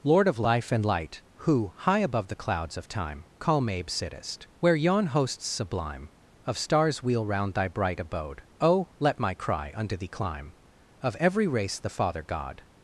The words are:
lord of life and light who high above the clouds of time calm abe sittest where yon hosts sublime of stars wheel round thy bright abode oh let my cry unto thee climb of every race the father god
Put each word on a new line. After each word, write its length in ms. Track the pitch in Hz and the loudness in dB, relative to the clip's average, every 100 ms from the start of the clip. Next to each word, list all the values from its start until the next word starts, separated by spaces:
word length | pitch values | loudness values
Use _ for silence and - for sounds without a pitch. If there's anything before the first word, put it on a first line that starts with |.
lord 240 | 139 175 196 | 6 6 6
of 120 | 117 | 2
life 320 | 117 120 - | 2 2 2
and 120 | 117 | 0
light 380 | 104 90 80 - - - | 2 0 -2 -12 -20 -4
who 280 | - 135 101 | 2 2 2
high 240 | - - 202 | -2 0 2
above 280 | 185 113 95 | 2 0 -4
the 80 | |
clouds 400 | - - 87 82 | -6 -2 -2 -2
of 120 | - - | -8 -8
time 400 | 110 78 73 - - | -6 -6 -8 -16 -4
calm 320 | - 156 120 | 0 2 2
abe 180 | 90 85 | -2 -4
sittest 600 | - 87 67 - - - - | -6 -6 -8 -12 -14 -16 2
where 160 | 175 | 4
yon 320 | 160 165 196 185 | 6 4 4 2
hosts 380 | 147 131 - | 2 2 -2
sublime 640 | - - 98 92 78 67 71 - - - - | -6 -4 -2 -4 -4 -8 -14 -18 -20 -10 -6
of 100 | 113 | -4
stars 460 | - 156 156 131 | 2 4 4 2
wheel 200 | 123 117 | 0 0
round 300 | 107 101 101 | 2 0 0
thy 140 | 95 95 | 0 0
bright 320 | 104 92 87 | 2 0 0
abode 420 | 85 87 73 73 - - | -4 -6 -6 -10 -18 0
oh 300 | 160 190 175 - | 2 2 0 0
let 220 | 147 - | 0 2
my 140 | 107 | -2
cry 400 | 90 - 85 73 107 | -2 -2 -2 -4 -6
unto 220 | 107 92 | -4 -4
thee 100 | 92 | -8
climb 460 | - 95 73 73 - - _ _ - | -6 -6 -6 -12 -18 -20 _ _ -6
of 160 | 131 101 | -6 2
every 300 | 175 196 202 | 2 2 0
race 320 | 120 98 - | 0 -2 -4
the 100 | 104 | -8
father 340 | - 95 82 | -2 -2 -2
god 380 | 76 80 67 - - - | -6 -6 -6 -10 -18 -20